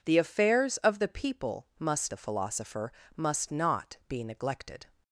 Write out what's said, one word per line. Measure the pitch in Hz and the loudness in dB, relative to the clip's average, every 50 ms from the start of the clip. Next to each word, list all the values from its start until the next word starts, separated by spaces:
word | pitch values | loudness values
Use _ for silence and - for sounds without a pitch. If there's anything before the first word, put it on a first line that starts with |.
| _ | _
"The | - 160 | 6 4
affairs | 165 160 - - - 208 214 226 247 269 262 - | 4 4 4 2 4 4 6 6 4 4 2 -2
of | - - 214 208 202 | 2 2 2 4 4
the | 208 | -2
people," | 190 _ - - 277 254 _ - 117 101 92 - _ _ _ | -4 _ -4 -4 -4 -4 _ -4 -4 -4 -6 -10 _ _ _
must | 156 156 151 147 - - | -2 -2 0 0 -2 -4
the | 101 | -6
philosopher, | - - - 107 101 95 107 - - 110 - - 110 110 117 - - - - - | -6 -6 -4 -2 -2 -2 -2 -4 -6 -8 -6 -6 -6 -6 -6 -8 -16 -20 -16 -8
"must | - 160 151 147 - - - | -4 -2 -2 0 -2 -4 -4
not | 151 147 165 165 143 98 - _ - _ _ _ | -2 0 0 0 0 0 -2 _ -18 _ _ _
be | 135 120 | -6 -6
neglected. | 117 110 110 _ 123 135 131 - - - - - - - _ _ _ _ | -6 -8 -8 _ -4 -4 -4 -4 -8 -16 -14 -16 -18 -20 _ _ _ _